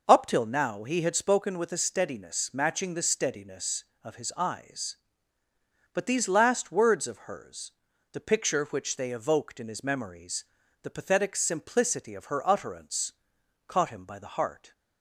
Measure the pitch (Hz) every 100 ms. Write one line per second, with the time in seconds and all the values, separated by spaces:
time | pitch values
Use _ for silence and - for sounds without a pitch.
0 | - 240 - 160 110 139 135 104 113 175
1 | 165 - - 196 202 180 170 175 - -
2 | 180 117 87 - - 127 151 - 190 170
3 | - - 143 104 98 92 - - - _
4 | 113 117 117 - 180 107 - - - -
5 | _ _ _ _ _ _ _ _ _ -
6 | 175 254 202 190 233 240 - 170 226 180
7 | 127 104 - 85 62 - - _ _ _
8 | _ 143 - 214 - 147 147 143 - -
9 | 127 120 117 151 - - 113 107 135 139
10 | 104 87 87 - - _ _ _ - -
11 | - 190 196 - - 165 - - 240 139
12 | 117 98 - 143 175 196 120 82 76 -
13 | - _ _ _ _ _ - 185 165 104
14 | 92 101 101 - 123 73 - _ _ _